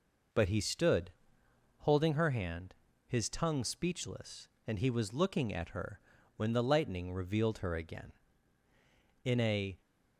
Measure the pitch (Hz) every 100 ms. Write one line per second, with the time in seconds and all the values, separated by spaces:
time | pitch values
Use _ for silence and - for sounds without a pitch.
0 | _ _ _ - 95 107 - - 170 104
1 | 85 - _ _ _ _ _ _ - 147
2 | 160 147 165 123 87 85 92 - _ _
3 | _ 123 - - 165 147 113 - 175 175
4 | - - - - - _ - 107 131 120
5 | 104 120 190 180 117 90 87 - 87 104
6 | _ - _ - 110 117 120 151 143 90
7 | 90 90 90 107 110 107 90 82 82 -
8 | - - _ _ _ _ _ _ _ _
9 | _ _ 127 120 113 104 98 92 _ _
10 | _